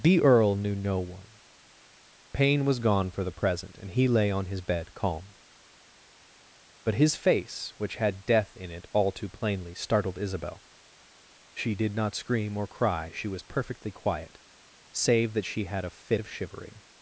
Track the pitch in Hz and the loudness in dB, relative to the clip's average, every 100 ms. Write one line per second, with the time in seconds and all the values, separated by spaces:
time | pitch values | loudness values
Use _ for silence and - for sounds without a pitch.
0 | 139 185 139 120 107 101 104 101 101 95 | 6 6 8 8 6 2 0 0 0 0
1 | 90 92 - - - - - - - - | -2 -10 -18 -20 -20 -20 -20 -20 -20 -20
2 | - _ - 120 139 143 139 123 113 98 | -20 _ -8 0 2 4 2 2 4 4
3 | 92 95 92 - 98 87 90 - 98 117 | 2 -2 -6 0 0 0 -8 -14 -6 0
4 | 127 117 104 98 92 95 90 87 82 - | 2 4 2 0 -2 -6 -2 -4 -4 -4
5 | 95 82 101 - - - - - - - | -2 -2 -10 -20 -20 -20 -20 -20 -20 -20
6 | - - - - - - - - 117 101 | -20 -20 -20 -20 -20 -20 -20 -6 -4 2
7 | 151 - 190 120 - - - - - - | 2 4 2 2 -2 -12 -14 -8 -8 0
8 | 110 98 - 113 101 - 90 85 - 104 | -2 -2 2 2 2 -12 -12 -12 -2 0
9 | 98 - 98 - 107 98 87 87 - 110 | 0 -2 -10 -4 -4 -2 -6 -12 0 0
10 | 98 87 101 92 85 85 - - - - | 0 -4 -6 -4 -8 -12 -20 -20 -20 -20
11 | - - - - - - 117 101 107 104 | -20 -20 -20 -20 -18 -6 -4 -2 -2 -2
12 | 107 - - 120 104 104 101 - 113 85 | -4 -4 -4 -2 -2 -4 -8 0 0 0
13 | 82 - 107 92 - - - 120 107 - | -6 -8 -6 -8 -6 -6 -6 -8 -10 -4
14 | 104 80 82 - - - - - - - | -4 -4 -8 -20 -20 -20 -20 -20 -12 -4
15 | - 117 113 107 95 - 92 98 87 - | 2 2 2 -2 -4 -6 -4 -4 -6 -12
16 | - 107 107 - 90 - - - - - | -2 -2 -2 -10 -10 -10 -16 -20 -20 -20